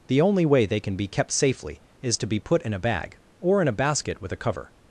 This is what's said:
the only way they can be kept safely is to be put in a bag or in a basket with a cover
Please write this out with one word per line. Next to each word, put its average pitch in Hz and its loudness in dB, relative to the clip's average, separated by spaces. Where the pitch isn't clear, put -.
the 131 2
only 185 4
way 139 6
they 107 -2
can 101 -4
be 98 -2
kept - -4
safely 113 -2
is 120 -2
to 113 -6
be 104 0
put 165 0
in 110 -4
a 95 -4
bag 104 -4
or 190 2
in 160 2
a 110 -2
basket 135 -2
with 95 -10
a 90 -6
cover - -6